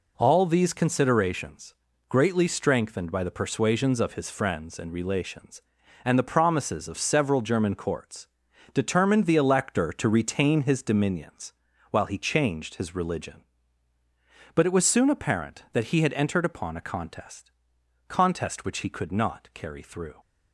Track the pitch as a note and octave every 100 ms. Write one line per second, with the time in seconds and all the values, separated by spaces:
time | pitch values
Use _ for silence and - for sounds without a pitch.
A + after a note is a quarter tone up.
0 | _ _ A#2+ E3+ F#3 E3+ F3+ - D#3+ -
1 | C3+ A#2 F#2 F2 D2+ D2+ - _ _ _
2 | _ B2+ E3 F3+ F3 - D3 B2+ G#2+ -
3 | E2+ F#2 F2+ - G2 - A2 A2+ C3+ A#2+
4 | F#2+ - - - G2+ D#2 E2 - F2 F2
5 | F#2 F#2+ E2+ - - - _ _ _ -
6 | B2+ B2+ B2 E3 E3 D#3+ - E2 D#2+ -
7 | - D3 C#3 C3+ G#2+ A2+ G#2+ G2 - D2+
8 | - - - _ _ _ - - B2+ F3+
9 | G3 G#3+ F3 D#3 C3+ C3+ - - D#2+ -
10 | A2+ A2+ A2 - C#3+ D#3 C3+ C3 - G#2+
11 | G2+ F2+ C#2+ _ - _ _ _ _ A2
12 | G2+ G#2 - D#3 C3 D#2+ D2+ - F2 F2+
13 | E2+ E2 - D#2+ _ _ _ _ _ _
14 | _ _ _ _ - - E3+ F#3 F3 A#3
15 | C4+ D4 - F#2+ C#2+ - - A#2+ A2+ E3
16 | D#3 - D3 G#3 F3 - E2 D#2+ - F#2
17 | E2 - - - _ _ _ _ _ _
18 | _ - F#3 F3 F2+ - G2 - - -
19 | E2+ G2 A2 - _ - E2 C#2+ - F2
20 | D#2+ - _ _ _